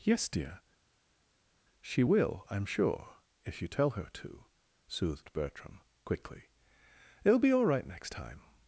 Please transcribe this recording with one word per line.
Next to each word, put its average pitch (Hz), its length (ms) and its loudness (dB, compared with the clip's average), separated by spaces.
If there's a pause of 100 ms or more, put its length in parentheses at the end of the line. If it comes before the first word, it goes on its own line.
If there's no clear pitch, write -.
"Yes, 226 240 2
dear, 76 340 -6 (1200)
she - 240 0
will, 143 480 2
I'm 101 140 -2
sure, - 420 0 (380)
if - 160 -10
you 85 80 -6
tell 143 220 0
her - 220 -8
to," - 320 -14 (440)
soothed - 440 -4
Bertram, - 480 -8 (240)
quickly. - 440 -8 (760)
"It'll 226 160 6
be 269 140 6
all 254 120 6
right 139 220 2
next - 260 -12
time." - 300 -12 (260)